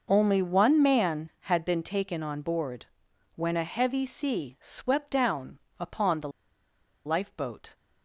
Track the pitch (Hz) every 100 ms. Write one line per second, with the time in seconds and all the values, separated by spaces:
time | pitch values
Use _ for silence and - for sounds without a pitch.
0 | - 202 208 196 180 180 226 311 277 262
1 | 185 156 160 _ - 170 165 170 160 202
2 | 196 165 156 147 147 170 143 123 - _
3 | _ _ _ - 165 170 165 226 254 269
4 | 262 - 285 220 135 - - - - 277
5 | - 269 240 147 131 143 _ _ 170 -
6 | 202 156 143 - _ _ _ _ _ _
7 | 147 165 196 - 131 110 - _ _ _